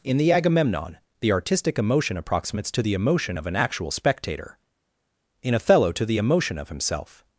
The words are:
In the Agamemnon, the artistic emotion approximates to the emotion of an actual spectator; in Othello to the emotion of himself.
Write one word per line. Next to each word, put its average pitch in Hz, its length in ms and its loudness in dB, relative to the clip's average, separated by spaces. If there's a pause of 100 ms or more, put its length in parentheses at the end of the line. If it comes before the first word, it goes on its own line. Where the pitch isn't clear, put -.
In 131 140 0
the 151 140 4
Agamemnon, 156 640 2 (220)
the 110 120 2
artistic 123 460 0
emotion 117 400 0
approximates 90 540 -4
to - 100 -2
the 110 140 0
emotion 98 440 0
of 80 120 -6
an 87 80 -4
actual 104 340 -4
spectator; - 680 -4 (880)
in 123 100 0
Othello 117 380 4
to 110 140 -2
the 110 120 0
emotion 117 400 0
of 73 120 -10
himself. - 540 -8 (140)